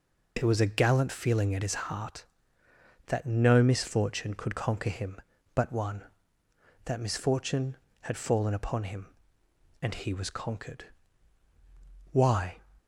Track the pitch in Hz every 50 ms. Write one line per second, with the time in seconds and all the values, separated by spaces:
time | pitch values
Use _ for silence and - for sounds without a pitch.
0 | _ _ _ _ _ _ _ - 127 117 113 104 113 101 107 - 123 117 131 131
1 | 135 127 - - - 123 117 110 104 101 98 95 104 101 - - - - - 101
2 | 110 - _ - - _ _ _ _ _ _ _ _ _ _ _ _ _ _ _
3 | _ - 123 123 - 123 113 117 117 120 120 123 120 123 127 - - - - 113
4 | 104 104 - - - 107 98 - - - 104 - - - 110 107 - 110 95 -
5 | 104 95 95 - - _ _ _ _ _ _ - 117 - - 113 104 104 101 101
6 | - - _ _ _ _ _ _ _ _ _ _ _ _ _ _ _ - 123 113
7 | 117 104 - - - 135 131 131 - - - 135 131 135 131 _ _ _ _ _
8 | - - 117 - - - 120 107 107 104 104 101 - - - 113 107 92 104 98
9 | 95 - _ _ _ _ _ _ _ _ _ _ _ _ _ _ - 117 95 -
10 | - 110 95 95 95 - - - - 117 113 104 - - - - - - - _
11 | _ _ _ _ _ _ _ _ _ _ _ _ - - - - - - - -
12 | - - - 131 127 131 117 95 90 87 - - - _ - _ _